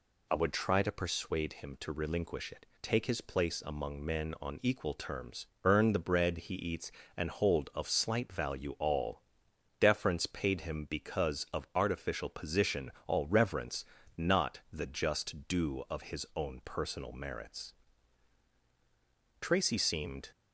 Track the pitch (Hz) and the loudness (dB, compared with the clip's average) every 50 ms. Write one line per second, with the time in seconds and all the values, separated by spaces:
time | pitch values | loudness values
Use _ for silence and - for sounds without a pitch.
0 | _ _ _ _ _ _ - 78 82 78 - - - - 92 98 98 104 - - | _ _ _ _ _ _ 2 2 2 0 0 -2 0 2 2 2 2 0 -2 -2
1 | 90 87 - - - - 85 80 78 78 - - - 71 67 - - - 73 76 | -4 -2 -2 -4 -4 -2 -2 0 0 -2 -4 -8 -10 -10 -10 -8 -8 -6 -4 -2
2 | 78 76 80 87 85 - - 67 - - - - - _ _ _ - - - 110 | -2 0 0 -2 -2 -4 -6 -8 -8 -8 -12 -16 -20 _ _ _ -2 2 2 2
3 | - - 120 - - - - 92 87 85 - - - - 76 73 71 71 71 71 | 2 2 -4 -4 -4 -2 0 2 2 2 0 -4 -6 -6 -4 -4 -4 -4 -4 -4
4 | 73 80 80 80 80 80 78 - 71 71 76 - - 123 127 - - 76 71 - | -4 -2 -2 -2 -2 -4 -6 -4 -6 -6 -6 -2 -2 -2 -2 0 -2 -4 -4 -4
5 | - - 71 64 62 60 - - - _ _ _ - 92 98 104 110 113 101 95 | -6 -6 -6 -6 -6 -10 -12 -14 -14 _ _ _ 6 6 8 8 8 6 4 2
6 | 80 - 90 87 87 90 87 85 - - 92 - - 85 82 80 - - - - | 2 4 4 6 6 4 2 0 -6 -6 -6 -4 -2 -4 -4 -4 -6 -12 -14 -16
7 | - - - - 92 80 - - 104 101 90 78 71 - - 78 78 - - - | -20 -14 -6 -4 -4 -4 0 4 4 6 6 4 2 0 -6 -6 -4 0 0 0
8 | - 113 110 120 123 - - - 78 69 69 65 71 71 67 _ 76 76 73 67 | 0 0 0 -2 -2 -4 -4 -2 -2 -2 -2 -4 -4 -6 -4 _ 2 2 2 2
9 | 60 55 53 - _ _ _ _ _ _ _ _ _ _ _ _ 107 104 107 - | 0 -2 -6 -8 _ _ _ _ _ _ _ _ _ _ _ _ 6 6 6 6
10 | - 104 87 82 - - - - - 98 98 85 - 85 78 78 76 - 76 76 | 2 0 2 2 -2 -6 -4 -2 0 0 0 0 -2 -4 -4 -4 -4 -6 -6 -8
11 | _ - - 98 87 78 73 71 - _ - 80 73 _ _ 90 101 101 90 - | _ -6 -2 0 0 0 0 -4 -6 _ -6 -6 -6 _ _ 2 2 2 0 -2
12 | - 87 80 - - 71 _ - - 78 80 98 98 - - 78 65 62 - - | -2 -4 -4 -2 -6 -6 _ -8 -8 0 2 2 2 2 0 -4 -6 -8 -14 -16
13 | _ - - 85 73 73 95 110 113 98 - 67 60 62 - - - - - - | _ 0 0 0 2 4 6 6 6 4 2 -4 -4 -4 -8 -10 -10 -12 -20 -20
14 | - - _ - 82 87 95 92 76 - - - _ _ - 76 76 65 67 - | -20 -16 _ -2 2 4 4 4 4 0 -4 -12 _ _ -8 -6 -6 -6 -2 0
15 | - 78 76 - - - - 76 71 _ 90 87 82 73 67 64 62 _ 78 76 | 0 0 0 -2 -4 -6 -8 -10 -4 _ 0 2 2 0 -2 -4 -6 _ -8 -8
16 | - - - 73 - - - 82 76 69 64 65 _ - - - 78 - - - | -6 -8 -8 -8 -10 -8 -6 -4 -4 -4 -6 -10 _ -8 -4 -4 -4 -4 -4 -8
17 | 67 58 60 65 69 69 62 55 55 - - - - - _ _ _ _ _ _ | -10 -10 -10 -8 -8 -8 -8 -8 -10 -12 -12 -14 -14 -14 _ _ _ _ _ _
18 | _ _ _ _ _ _ _ _ _ _ _ _ _ _ _ _ _ _ _ _ | _ _ _ _ _ _ _ _ _ _ _ _ _ _ _ _ _ _ _ _
19 | _ _ _ _ _ _ _ _ - - 82 98 - - 120 101 - - - 78 | _ _ _ _ _ _ _ _ 0 2 2 2 2 0 0 0 0 0 0 -2
20 | 76 69 67 80 - - - _ _ _ | -4 -4 -6 -8 -10 -12 -20 _ _ _